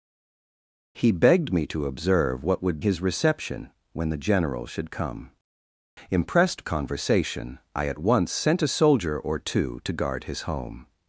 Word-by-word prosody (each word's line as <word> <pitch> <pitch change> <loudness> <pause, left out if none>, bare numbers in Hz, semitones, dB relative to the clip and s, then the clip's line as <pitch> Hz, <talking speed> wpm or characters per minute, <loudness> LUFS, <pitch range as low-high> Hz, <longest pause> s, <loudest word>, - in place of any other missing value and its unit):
He 115 - +4
begged 150 - +5
me 85 -4 +1
to 75 +1 -4
observe 70 -2 0
what 95 +4 0
would 90 -5 -1
his 95 +2 0
reception 155 - -1 0.2
when 80 -1 -2
the 75 -2 -5
General 80 - +1
should 80 0 -8
come. - - -6 0.8
Impressed 170 - +2
conversation, 70 -4 -2 0.2
I 70 0 -1
at 70 0 -5
once 115 +10 +2
sent 160 +3 +2
a 150 - +3
soldier 125 - +3
or - - -3
two - - -2
to - - -3
guard - - -3
his - - -6
home. 60 +1 -7
85 Hz, 150 wpm, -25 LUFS, 75-115 Hz, 0.8 s, begged